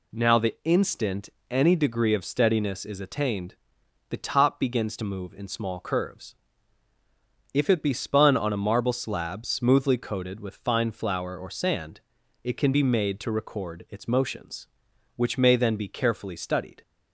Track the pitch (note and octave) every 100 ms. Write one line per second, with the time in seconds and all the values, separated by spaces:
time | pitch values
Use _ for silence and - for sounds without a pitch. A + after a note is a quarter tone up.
0 | _ A2+ A#2 A#2 A2 - D#3+ F3 G3 -
1 | G#2 F#2+ - _ _ B2+ D#3 F3 C#3+ A#2
2 | A2 G#2+ - - A2+ A2 G#2 F#2+ G#2 F#2+
3 | F#2+ - C#3+ G2+ F2+ _ _ _ _ _
4 | _ A#2 - C#3+ C#3 _ B2+ A#2 A2 -
5 | G#2 F#2+ F2+ - G2+ - G2+ F2+ - C3
6 | F2 - - _ _ _ _ _ _ _
7 | _ _ _ _ _ C#3 D3 F3+ D3 B2
8 | - C#3 D3 C3 G#2+ G#2 G2+ A#2 A#2+ A#2+
9 | - F#2+ E2 G2 - - B2 C3+ C3+ B2+
10 | - G2 F2+ G2+ G2 - - A#2 A#2 G#2+
11 | G#2+ F#2 F2+ F2+ F#2+ - F3+ A2+ D#2 -
12 | _ _ _ _ B2 A#2+ C#3 C#3+ C3+ A#2+
13 | G2+ G2+ - A2 - G#2+ F2+ E2+ - G#2
14 | - B2 C3+ - - - - _ _ _
15 | _ - A#2+ - B2+ B2 A#2+ G#2+ G2+ -
16 | B2 A2 G2 E2+ - C#3+ - - _ _
17 | _